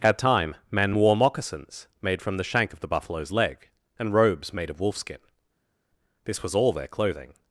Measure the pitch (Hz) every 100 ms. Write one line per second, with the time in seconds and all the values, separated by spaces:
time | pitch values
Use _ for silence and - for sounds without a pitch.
0 | 113 107 131 113 80 - _ 101 98 104
1 | 107 107 135 - - 76 67 - - _
2 | 95 92 - 95 87 120 110 - 76 80
3 | - 82 76 104 98 - - _ _ _
4 | 110 104 110 82 - 87 82 - 101 -
5 | - - _ _ _ _ _ _ _ _
6 | _ _ - 101 90 98 127 78 67 -
7 | 104 73 64 - _